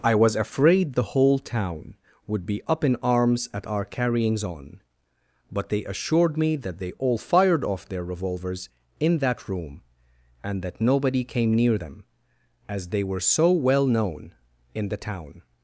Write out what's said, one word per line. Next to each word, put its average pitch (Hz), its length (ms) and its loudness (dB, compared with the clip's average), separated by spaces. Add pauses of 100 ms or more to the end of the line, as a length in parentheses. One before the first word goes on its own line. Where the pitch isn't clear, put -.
I 113 120 4
was 110 200 4
afraid 147 580 2
the 123 200 -2
whole 135 240 4
town 90 560 -4 (320)
would 104 180 -4
be 101 240 -4
up 160 160 0
in 131 200 4
arms 120 500 2
at 101 140 -6
our 104 180 -2
carryings 117 580 0
on, 80 380 -10 (720)
but - 180 -4
they 208 160 0
assured 156 520 0
me 156 180 2
that 95 240 -8
they 90 140 -6
all 123 260 0
fired 180 440 2
off 98 240 -4
their 90 160 -4
revolvers 90 680 -6 (300)
in 165 200 2
that 127 280 -2
room 82 340 -6 (600)
and 98 200 -4
that 90 180 -6
nobody 131 420 2
came 117 300 0
near 117 240 4
them, 80 280 -8 (600)
as 95 240 -6
they 101 140 0
were 95 160 -2
so 170 320 2
well 139 340 2
known 104 480 0 (400)
in 104 140 -2
the 101 100 -4
town. 87 440 -8 (220)